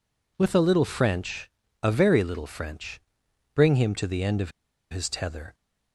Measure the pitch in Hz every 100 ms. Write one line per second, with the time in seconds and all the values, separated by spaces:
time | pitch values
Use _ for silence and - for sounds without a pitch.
0 | _ _ _ - 190 185 165 180 139 -
1 | 117 90 - - - _ _ _ 110 110
2 | 202 143 87 85 76 - 80 78 - -
3 | _ _ _ _ _ - 156 131 113 101
4 | 95 92 95 104 92 - _ _ _ 90
5 | - - 90 78 78 _ _ _ _